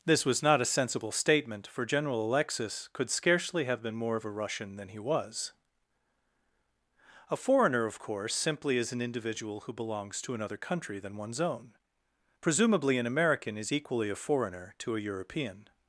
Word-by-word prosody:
This 160 -4 +5
was 125 -2 +3
not 150 -2 +7
a - - +2
sensible 115 -4 +1
statement, 115 -4 +3
for 125 - -4
General 135 -3 0
Alexis 120 -4 -1
could - - -3
scarcely 175 -2 +3
have 125 -2 -2
been 115 -1 -4
more 115 0 -2
of 110 - -4
a 105 - -6
Russian 105 -1 -5
than 100 -2 -12
he 110 - -13
was. 160 - -2 1.8
A - - -1
foreigner, 240 - +5
of 110 - -6
course, 110 +1 -4
simply 150 -4 +1
is 120 0 0
an 125 -1 -4
individual 115 -3 -5
who 125 - -10
belongs 105 -4 -5
to 130 - -5
another 105 -3 -5
country 165 - -5
than 100 +1 -11
one's 105 +4 -7
own. 125 -9 -2 0.7
Presumably 170 - +5
an 120 - 0
American 125 -5 +2
is 110 +7 -3
equally 125 -7 -1
a 100 - -3
foreigner 100 -11 -2
to 115 - -4
a - - -1
European. 105 - -6
120 Hz, 175 wpm, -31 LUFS, 105-145 Hz, 1.8 s, not